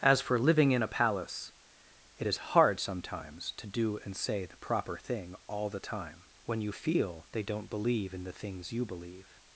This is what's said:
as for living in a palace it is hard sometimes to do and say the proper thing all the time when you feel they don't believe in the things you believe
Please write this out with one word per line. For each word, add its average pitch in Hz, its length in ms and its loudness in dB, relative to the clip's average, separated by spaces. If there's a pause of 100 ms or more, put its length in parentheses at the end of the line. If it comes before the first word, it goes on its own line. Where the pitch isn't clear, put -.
as 135 160 8
for 123 200 2
living 147 320 6
in 123 100 4
a 110 60 2
palace - 640 0 (640)
it - 100 0
is 101 120 2 (180)
hard 127 240 8
sometimes - 800 -6
to - 100 -12
do 107 380 0
and 98 100 -6
say 101 300 -2
the - 140 -14
proper 98 380 -2
thing 92 380 -6 (140)
all 104 200 -2
the 101 120 -4
time 87 420 -8 (220)
when 113 160 -2
you 104 100 -2
feel 98 640 -2
they 110 100 -2
don't 104 280 -4
believe 107 420 0
in 92 120 -8
the 90 80 -6
things 95 420 -8
you 120 100 -2
believe 92 560 -12 (160)